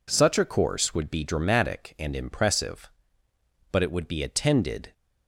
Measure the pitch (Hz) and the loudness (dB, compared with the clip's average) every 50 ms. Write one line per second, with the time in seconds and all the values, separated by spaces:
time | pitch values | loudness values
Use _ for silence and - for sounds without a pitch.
0 | _ - - - 147 147 - 214 185 - - 107 85 - - - - - - 87 | _ -4 2 4 4 4 4 2 0 2 2 0 0 0 0 -2 -4 -2 -2 -4
1 | 78 76 - 80 73 - 82 76 80 92 113 120 98 - - - _ - - - | -4 -2 -4 -4 -4 -2 -2 -2 0 2 2 2 2 0 -4 -10 _ -20 -12 -8
2 | 78 73 69 65 64 64 - - 110 104 - - 71 50 50 - - - _ _ | -6 -6 -4 -6 -6 -8 -2 0 2 2 2 0 -4 -6 -10 -14 -18 -20 _ _
3 | _ _ _ _ _ _ _ _ _ _ _ _ _ _ - 95 90 78 80 90 | _ _ _ _ _ _ _ _ _ _ _ _ _ _ 0 0 0 0 -2 -4
4 | 82 - 82 78 69 65 _ - - 147 147 127 90 69 55 - - - _ _ | -4 -4 -4 -4 -4 -4 _ -2 2 4 4 4 2 0 -4 -8 -10 -18 _ _
5 | _ _ _ _ _ | _ _ _ _ _